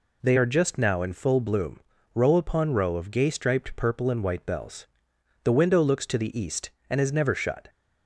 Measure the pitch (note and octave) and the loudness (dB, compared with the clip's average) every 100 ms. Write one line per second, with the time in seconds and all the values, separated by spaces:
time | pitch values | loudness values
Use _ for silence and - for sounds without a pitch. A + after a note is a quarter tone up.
0 | _ _ B2+ B2+ B2 C#3+ F3+ - A2 F2+ | _ _ 2 4 4 2 0 0 0 0
1 | F2+ F2+ C3+ C3 A2 G#2 D#2 A1 _ _ | -4 -2 0 0 2 -2 -2 -8 _ _
2 | _ A2+ B2+ F3 D#3 D#3+ D#3 A#2+ F#2 E2+ | _ 0 4 4 2 -2 0 0 0 -2
3 | F#2 A2+ D3 - B2+ C3 - - A#2 - | -4 -2 -2 0 -2 -2 -4 -2 -2 0
4 | B2 A#2+ F#2+ F2+ - E2 G#1+ - - _ | -2 -2 -2 -4 -4 -6 -8 -16 -20 _
5 | _ _ _ _ - A#2+ F3 F3+ D3 C3+ | _ _ _ _ 2 2 4 4 4 0
6 | - A#2+ A2 A#2+ E2+ - - _ _ C3 | -2 -4 -2 -4 -6 -8 -12 _ _ -2
7 | C#3 D3 C#3 F2+ - - - _ _ _ | 0 0 0 0 -4 -6 -14 _ _ _